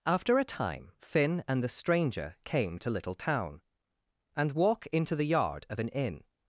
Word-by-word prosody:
After 185 +10 +4
a - - +4
time, - - -4
Finn 165 +2 +2
and 130 -2 +1
the 125 - -1
stranger 170 - 0
came 85 +1 -1
to 120 - -4
little 95 -5 -3
town, 95 - -2 0.7
and 145 0 +1
walk 200 +9 +3
into 160 +1 +1
the 150 -1 +1
yard 160 0 +1
of - - -7
an 115 +1 -2
inn. 135 -2 -3
150 Hz, 175 wpm, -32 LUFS, 120-170 Hz, 0.7 s, After